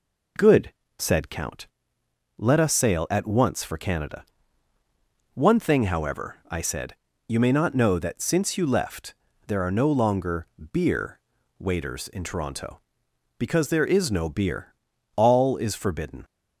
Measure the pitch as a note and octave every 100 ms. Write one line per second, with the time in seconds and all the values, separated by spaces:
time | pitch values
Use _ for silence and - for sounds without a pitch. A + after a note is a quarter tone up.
0 | _ _ _ - G#3+ E3 - _ _ -
1 | - E2 D2 - C2+ - - _ _ _
2 | _ _ _ - G#2+ D#3 D#3 - A#2+ E2
3 | E2 G2+ G#2+ G#2+ A#2+ - - F2 - E2+
4 | D2 - - _ _ _ _ _ _ _
5 | _ _ _ - D#3+ A3+ - C#3+ G2+ E2
6 | D2+ - - - _ E2 - D2 B1+ -
7 | _ _ - A2+ B2 C#3 E3 B2+ A2+ F2+
8 | F#2+ - - F3 G3 - D#3+ A#2+ - -
9 | - _ _ _ - G2+ F2+ G2+ D3 C#3
10 | A2 G2 F2 E2+ - - D#2 E3+ E3 C2+
11 | G1+ - _ _ _ _ F#2 F2 C#2+ B1+
12 | - G2 F2 F2+ D2 C2+ - - _ _
13 | _ _ _ _ A#2+ E3 D3 D#3+ C#3+ F#3
14 | E3 F#2+ D#2+ D2 F#2+ A1+ - _ _ _
15 | _ - A#2+ B2 C3+ A2+ G#2+ - G#2 E2
16 | D2+ B1+ - _ _ _